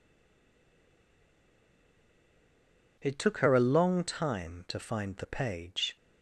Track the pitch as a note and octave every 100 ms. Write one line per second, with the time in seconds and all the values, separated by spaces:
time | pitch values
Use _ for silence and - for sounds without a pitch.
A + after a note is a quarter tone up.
0 | _ _ _ _ _ _ _ _ _ _
1 | _ _ _ _ _ _ _ _ _ _
2 | _ _ _ _ _ _ _ _ _ _
3 | C#3+ C3+ G#3+ - - B2+ B2 D3+ F3+ F3+
4 | F3 - D#3 G#2 E2 F2 - G#2 - A2
5 | G2+ F#2 - - C3 F2 F2 - - -
6 | _ _